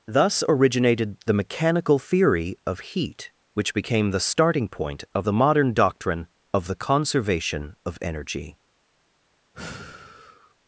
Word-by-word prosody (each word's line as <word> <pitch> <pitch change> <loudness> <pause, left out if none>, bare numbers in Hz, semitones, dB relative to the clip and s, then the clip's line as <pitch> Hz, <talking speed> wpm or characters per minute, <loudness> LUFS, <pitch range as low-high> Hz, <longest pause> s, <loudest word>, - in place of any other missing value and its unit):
Thus 195 - +3
originated 125 -7 +3
the 110 - +2
mechanical 150 - +1
theory 125 - +1
of - - -4
heat, - - -7 0.2
which - - -2
became 105 -3 0
the 95 - -1
starting 155 - +2
point 70 -6 -8
of 100 +2 -3
the 105 - 0
modern 135 +2 +4
doctrine 85 -5 0 0.3
of 95 -3 0
the 95 - -5
conservation 105 - -1
of - - -8
energy. 80 -3 -8
110 Hz, 120 wpm, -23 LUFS, 95-145 Hz, 0.3 s, modern